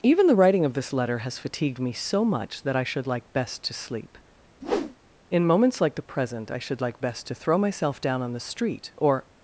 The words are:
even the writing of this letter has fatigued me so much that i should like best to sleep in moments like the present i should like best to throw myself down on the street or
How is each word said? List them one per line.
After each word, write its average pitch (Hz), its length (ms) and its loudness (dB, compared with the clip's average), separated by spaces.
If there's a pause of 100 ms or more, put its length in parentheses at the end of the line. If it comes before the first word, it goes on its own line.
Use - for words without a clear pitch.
even 339 240 6
the 277 80 8
writing 185 300 6
of 131 80 0
this 131 200 -4
letter 120 260 0
has 123 180 -8
fatigued 135 420 -4
me 127 140 -2
so 202 320 0
much 147 380 -2
that 135 120 -2
i 131 80 2
should 127 220 -4
like 123 280 -4
best - 320 -4
to - 80 -4
sleep - 440 -10 (1120)
in 175 180 2
moments 214 340 4
like 156 160 0
the 151 60 -10
present 120 480 -6
i 127 80 -6
should 123 220 -6
like 120 200 -4
best 120 260 -6
to - 80 -8
throw 165 240 0
myself 190 420 -2
down 131 220 -2
on 120 100 -4
the 120 80 -6
street - 560 -6
or 135 300 2 (160)